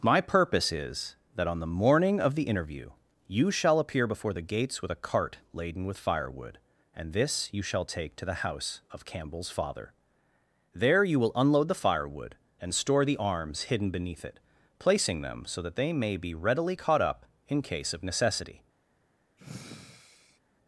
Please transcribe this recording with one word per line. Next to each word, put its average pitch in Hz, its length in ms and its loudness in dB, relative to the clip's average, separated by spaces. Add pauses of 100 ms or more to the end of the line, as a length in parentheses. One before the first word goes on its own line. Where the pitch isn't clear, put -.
My 127 160 6
purpose 180 520 4
is, 71 440 -8 (200)
that 90 100 0
on 85 140 0
the 82 80 -4
morning 147 520 4
of 135 140 2
the 151 140 -2
interview 76 440 -2 (360)
you 131 240 4
shall 160 280 4
appear 131 280 0
before 107 260 -2
the 87 80 -4
gates 107 400 -4
with 90 100 -6
a 87 100 -6
cart - 360 -2 (160)
laden 85 320 -6
with 98 120 -6
firewood, 65 600 -4 (380)
and 80 180 -8
this 120 380 0
you 101 100 -4
shall 92 240 -2
take 80 300 -8
to - 100 -10
the 90 160 -4
house 73 480 -6
of - 160 -16
Campbell's 82 460 -8
father. 65 420 -6 (800)
There 139 300 4
you 165 160 4
will 113 160 4
unload 143 320 6
the 180 80 -2
firewood, 73 600 0 (240)
and 90 140 -4
store 139 320 4
the 143 120 0
arms 85 460 -2
hidden 101 280 0
beneath 87 340 -6
it, - 140 -12 (400)
placing 170 420 2
them 60 240 -8
so - 160 -8
that 82 140 -6
they 147 180 -2
may 110 240 0
be 85 160 -6
readily 131 420 0
caught 156 260 2
up 78 260 0 (200)
in 143 140 0
case 78 320 -6
of 82 80 -8
necessity. 95 600 -2 (2000)